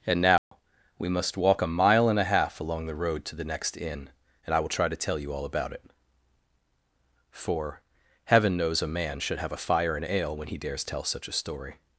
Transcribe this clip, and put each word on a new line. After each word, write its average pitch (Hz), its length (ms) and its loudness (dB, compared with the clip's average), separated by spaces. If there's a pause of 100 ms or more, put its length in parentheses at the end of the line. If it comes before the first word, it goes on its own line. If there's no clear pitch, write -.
And 87 160 2
now 90 340 4 (420)
we - 120 -4
must 90 280 -2
walk 95 240 4
a 87 60 2
mile 101 420 6
and 107 100 2
a - 40 0
half 92 360 0
along 80 280 -4
the 78 80 -6
road 80 300 -4
to - 100 -10
the 80 80 -6
next 78 340 -6
inn, 73 320 -6 (360)
and 80 100 0
I 80 40 4
will 78 100 -2
try 87 180 2
to 82 80 -2
tell 80 240 -2
you 71 140 -6
all 71 120 -4
about 69 280 -4
it. - 100 -14 (1500)
For 78 520 -4 (440)
Heaven 107 300 6
knows 82 260 0
a 82 60 -2
man 80 320 -4
should 82 220 -4
have 80 120 -4
a 71 60 -6
fire 85 380 0
and 76 100 -4
ale 80 300 -2
when 76 120 -8
he 82 100 -6
dares 71 260 -6
tell 71 200 -6
such - 240 -6
a - 40 -10
story." 69 480 -8 (200)